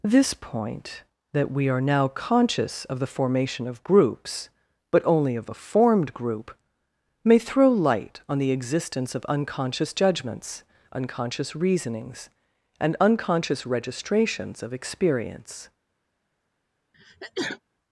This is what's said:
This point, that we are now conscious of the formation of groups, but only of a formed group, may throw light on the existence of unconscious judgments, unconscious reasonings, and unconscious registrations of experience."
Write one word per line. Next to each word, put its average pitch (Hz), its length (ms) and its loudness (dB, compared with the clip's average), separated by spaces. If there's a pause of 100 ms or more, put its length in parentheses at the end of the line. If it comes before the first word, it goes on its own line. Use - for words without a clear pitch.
This 254 300 4
point, - 680 -8 (280)
that 143 200 0
we 139 180 0
are 127 120 0
now 139 260 2
conscious - 800 0
of 131 120 -6
the 127 160 -4
formation 131 540 -2
of 123 160 -12
groups, - 680 2 (400)
but 165 160 4
only 147 300 2
of 113 120 -8
a 107 60 -10
formed 208 580 4
group, 117 440 -6 (680)
may 226 140 8
throw 262 320 4
light 151 580 0
on 143 120 -2
the 135 100 2
existence 131 640 -2
of 135 120 -6
unconscious 143 680 -2
judgments, - 720 -2 (280)
unconscious 127 640 -6
reasonings, 135 760 -4 (480)
and 156 200 0
unconscious 180 680 2
registrations 127 960 -2
of 113 100 -8
experience." - 960 -4 (2250)